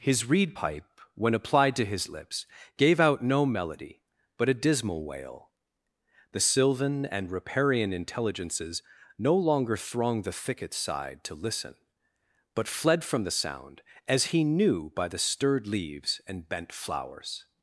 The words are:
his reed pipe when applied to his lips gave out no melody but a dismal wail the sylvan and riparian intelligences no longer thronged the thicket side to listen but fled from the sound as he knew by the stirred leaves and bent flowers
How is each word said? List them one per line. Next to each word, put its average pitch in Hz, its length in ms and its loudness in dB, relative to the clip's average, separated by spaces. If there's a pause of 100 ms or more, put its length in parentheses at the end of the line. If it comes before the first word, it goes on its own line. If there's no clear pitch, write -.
his 123 240 2
reed 170 320 2
pipe 76 300 -4 (320)
when 113 180 2
applied 139 400 4
to 120 100 2
his 98 240 -4
lips - 380 -12 (300)
gave 165 240 6
out 151 200 6
no 135 240 2
melody 82 580 -4 (340)
but 117 120 2
a 131 60 4
dismal 110 500 0
wail 67 460 -12 (800)
the 101 80 -6
sylvan 139 680 2
and 92 280 -4
riparian 117 600 0
intelligences 87 880 -6 (380)
no 135 160 2
longer 143 420 2
thronged 117 460 -2
the 90 80 -6
thicket - 420 -8
side 69 520 -8
to - 100 -10
listen 85 400 -8 (800)
but 110 140 -2
fled 160 340 2
from 113 220 -2
the 85 120 -4
sound 69 460 -8 (240)
as 131 200 2
he 165 180 2
knew 151 500 2
by 87 140 -2
the 87 100 -8
stirred 139 480 0
leaves 80 600 -4
and 92 200 -10
bent 85 220 -8
flowers - 760 -10 (160)